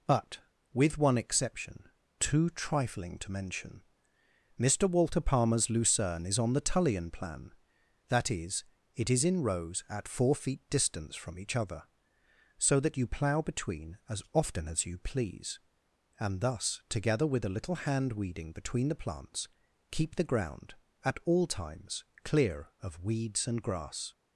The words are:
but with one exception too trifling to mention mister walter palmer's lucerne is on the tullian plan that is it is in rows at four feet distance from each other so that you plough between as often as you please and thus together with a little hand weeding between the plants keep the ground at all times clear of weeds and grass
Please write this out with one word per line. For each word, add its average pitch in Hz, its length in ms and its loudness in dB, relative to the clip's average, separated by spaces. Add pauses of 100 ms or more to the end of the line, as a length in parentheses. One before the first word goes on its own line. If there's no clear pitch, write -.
but - 360 0 (320)
with 156 240 4
one 139 200 6
exception - 720 -4 (280)
too 160 300 4
trifling 101 680 -4
to - 120 -8
mention 95 520 -8 (760)
mister 135 300 4
walter 175 340 4
palmer's 117 480 4
lucerne 98 560 2
is 95 140 0
on 120 140 2
the 143 80 2
tullian 101 500 2
plan 71 420 -10 (540)
that 120 240 2
is 85 320 -4 (320)
it 117 160 0
is 127 120 6
in 180 200 2
rows 90 460 -2
at 104 180 -8
four 127 260 2
feet - 380 -4
distance 85 440 -2
from 87 220 -12
each 95 180 -6
other 92 280 -4 (760)
so - 220 4
that 147 180 0
you 127 80 0
plough 147 380 0
between 82 560 -8 (100)
as 98 140 -6 (100)
often 117 340 0
as 80 200 -2
you 87 100 -8
please - 600 -6 (600)
and 98 220 -2
thus 120 480 -2
together 110 380 0
with 131 180 0
a 95 100 -2
little 175 200 -4
hand 135 380 -2
weeding 87 400 -6
between - 340 -2
the 156 140 -4
plants - 460 -8 (440)
keep - 240 -2
the 170 140 0
ground 82 440 -2 (320)
at 135 200 -2
all 175 200 4
times - 600 -8 (180)
clear 92 460 0 (120)
of 85 220 -10
weeds 113 440 -2
and 117 140 -2
grass - 540 -6 (200)